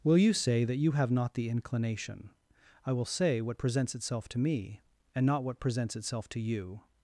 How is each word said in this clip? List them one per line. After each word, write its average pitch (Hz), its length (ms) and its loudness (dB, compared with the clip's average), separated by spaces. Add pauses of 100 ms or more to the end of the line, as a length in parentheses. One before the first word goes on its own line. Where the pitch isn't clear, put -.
Will 156 140 6
you 208 160 6
say 120 320 2
that 123 120 -2
you 151 160 2
have 135 180 2
not 123 240 0
the 117 140 -4
inclination?' 113 800 -4 (540)
'I 131 80 0
will 123 120 0
say 139 360 0
what 117 180 -6
presents 127 360 0
itself 117 360 -6
to - 80 -4
me, 120 440 -2 (320)
and 131 120 2
not 139 180 2
what 127 160 -6
presents 120 360 -2
itself 113 340 -6
to 117 100 -6
you. 107 420 -4 (220)